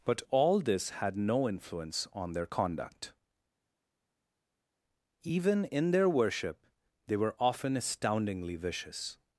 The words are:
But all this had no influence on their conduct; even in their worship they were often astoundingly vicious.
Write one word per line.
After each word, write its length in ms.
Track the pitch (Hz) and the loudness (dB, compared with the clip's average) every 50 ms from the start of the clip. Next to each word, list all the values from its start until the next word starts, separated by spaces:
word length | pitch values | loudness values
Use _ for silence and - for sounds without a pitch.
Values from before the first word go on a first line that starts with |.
| _ | _
But 200 | - 120 - - _ | 0 -2 -2 -2 _
all 300 | - 135 - 170 190 208 | 2 4 6 6 4 4
this 420 | 175 117 98 90 - - - - | 2 2 0 0 0 -6 -6 -4
had 140 | - 98 95 | -4 -2 -2
no 320 | 101 104 104 117 131 135 | 0 0 2 2 2 0
influence 600 | 113 98 90 - - 87 85 80 80 78 - - - - | 0 -4 -6 -8 -8 -8 -8 -8 -6 -6 -8 -8 -6 -8
on 180 | 101 92 87 | -6 -6 -4
their 160 | 82 85 85 | -4 -4 -4
conduct; 680 | - - - 101 87 82 73 - - - _ - - _ _ _ _ _ _ _ _ _ _ _ _ _ _ _ _ _ _ _ _ _ _ _ _ _ _ _ _ _ _ _ _ _ _ _ _ _ _ _ _ _ _ - | -2 0 0 0 0 0 -4 -6 -10 -10 _ -18 -18 _ _ _ _ _ _ _ _ _ _ _ _ _ _ _ _ _ _ _ _ _ _ _ _ _ _ _ _ _ _ _ _ _ _ _ _ _ _ _ _ _ _ -6
even 400 | 165 165 185 175 196 208 202 196 | -2 -2 2 2 2 2 2 0
in 260 | - - 143 160 175 | 0 0 0 2 4
their 180 | 175 185 196 185 | 4 6 4 4
worship 560 | 165 131 113 101 - - - 87 78 _ _ _ _ _ _ _ _ _ _ | 4 4 2 2 0 -2 -4 -6 -6 _ _ _ _ _ _ _ _ _ _
they 80 | - 107 | -2 0
were 220 | 101 107 110 - | 2 2 0 0
often 400 | - 123 127 120 - - 135 135 | 2 0 0 2 0 -4 -2 -2
astoundingly 800 | 127 - - - _ - 110 107 110 107 104 98 92 87 85 87 | -2 -2 -4 -4 _ 0 0 2 2 0 0 -2 -4 -4 -6 -6
vicious. 640 | 82 87 87 85 - - 78 - - - - - _ _ _ _ | -4 -4 -4 -4 -6 -10 -10 -12 -10 -12 -12 -12 _ _ _ _